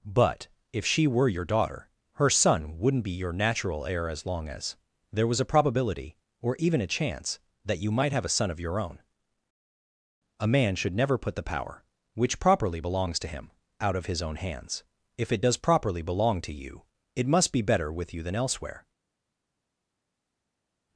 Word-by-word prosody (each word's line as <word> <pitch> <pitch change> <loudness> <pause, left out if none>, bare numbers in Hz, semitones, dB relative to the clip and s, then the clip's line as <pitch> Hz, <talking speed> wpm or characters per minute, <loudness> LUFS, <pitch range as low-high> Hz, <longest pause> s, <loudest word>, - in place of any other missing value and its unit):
"But, 100 -1 +2 0.3
if - - -3
she 160 - +4
were 130 -1 +4
your 90 -4 -3
daughter, 110 +2 -1 0.2
her - - +4
son 80 +1 +5
wouldn't 130 +3 +2
be 100 - -5
your 90 -1 -5
natural 95 -5 0
heir 85 -3 -2
as 80 -1 -8
long 85 -4 -5
as 70 - -6 0.4
there 110 +2 +2
was 120 +1 +1
a 130 - +2
probability 130 - +1 0.2
or 120 +2 -1
even 165 +1 +2
a 95 - -3
chance - - -2 0.2
that - - -2
you 105 +1 -3
might 135 +6 +2
have 135 -4 -1
a - - +2
son 105 -4 +2
of 85 - -7
your 85 +4 -3
own. 100 -6 -7 1.4
A 105 - 0
man 115 -6 +3
should 95 +1 -1
never 135 +1 +3
put - - -6
the - - -5
power, - - -7 0.3
which 125 +3 0
properly 110 - +4
belongs 90 0 -1
to - - -7
him, - - -11 0.3
out 100 -3 0
of 90 - -5
his 90 -2 -2
own 80 -2 -5
hands. 85 -6 -6 0.3
If - - -3
it - - +1
does 125 -2 +4
properly 115 - +2
belong 95 +3 +1
to - - -8
you 70 -3 -13 0.3
it 125 - -1
must 170 +4 +4
be 130 - +2
better 75 -6 +1
with 85 +2 -7
you 85 -1 -8
than 90 +4 -5
elsewhere. 130 +2 -3
100 Hz, 185 wpm, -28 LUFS, 85-125 Hz, 1.4 s, son